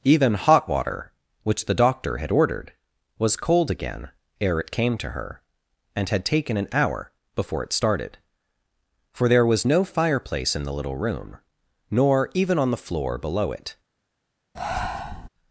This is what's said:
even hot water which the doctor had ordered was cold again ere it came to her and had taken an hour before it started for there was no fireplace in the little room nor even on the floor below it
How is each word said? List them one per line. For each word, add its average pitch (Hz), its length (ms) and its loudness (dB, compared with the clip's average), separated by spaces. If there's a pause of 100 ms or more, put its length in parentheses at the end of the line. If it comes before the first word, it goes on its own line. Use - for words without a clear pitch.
even 135 300 4
hot 147 340 4
water 65 440 -4 (320)
which - 220 0
the 101 100 0
doctor 120 420 2
had - 140 -4
ordered 104 420 0 (460)
was 110 160 2
cold 170 340 2
again 57 400 -6 (300)
ere 90 200 0
it - 120 -4
came 120 260 0
to 87 140 -8
her - 320 -10 (520)
and 101 140 -2
had 95 160 0
taken 151 320 0
an 101 160 -2
hour 101 400 -2 (240)
before 80 260 -4
it - 120 -6
started 85 420 -2 (960)
for 123 160 0
there 120 160 6
was 113 220 2
no 160 200 4
fireplace 139 720 -2
in 76 80 -4
the 71 120 -4
little 69 220 -4
room 67 420 -6 (520)
nor 135 420 2
even 180 280 0
on 127 100 2
the 117 140 -4
floor 67 340 -4
below 80 320 -2
it - 240 -12 (1800)